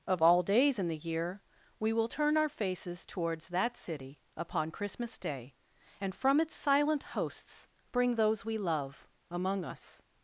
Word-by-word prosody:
Of 185 -3 +1
all 175 +2 +8
days 240 +6 +4
in 185 - +1
the 165 -1 -2
year, 165 +4 -3 0.4
we 220 +1 +1
will 225 0 +2
turn 300 +5 +2
our 310 0 +4
faces 185 - -4
towards 165 -2 -3
that 190 +7 0
City 145 -4 -8
upon 160 -1 -2
Christmas 225 +6 -5
Day, 130 -2 -6 0.5
and 195 -1 -2
from 275 +6 +4
its 320 -1 -2
silent 290 +1 +3
hosts - - -5 0.2
bring 245 -1 +3
those 220 -2 +2
we 225 0 -2
love, 155 -8 -2 0.2
among 185 +2 -1
us. - - -10
190 Hz, 165 wpm, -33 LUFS, 165-235 Hz, 0.5 s, all